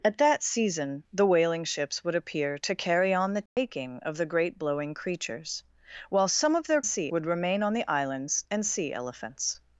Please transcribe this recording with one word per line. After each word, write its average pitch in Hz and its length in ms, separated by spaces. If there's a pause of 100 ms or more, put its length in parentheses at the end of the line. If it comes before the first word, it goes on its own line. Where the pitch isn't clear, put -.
At 214 140
that 294 240
season 156 640 (100)
the 202 140
whaling 165 360
ships - 400
would 170 120
appear 147 420
to - 160
carry 185 400
on 190 200
the 208 80
taking 131 580
of 156 180
the 170 80
great 165 320
blowing 147 380
creatures, 165 680 (480)
while 190 180
some 302 280
of 330 100
their 302 200
sea 156 280
would 160 160
remain 180 380
on 208 80
the 226 160
islands 139 640
and 208 140
sea 160 280
elephants. - 680 (180)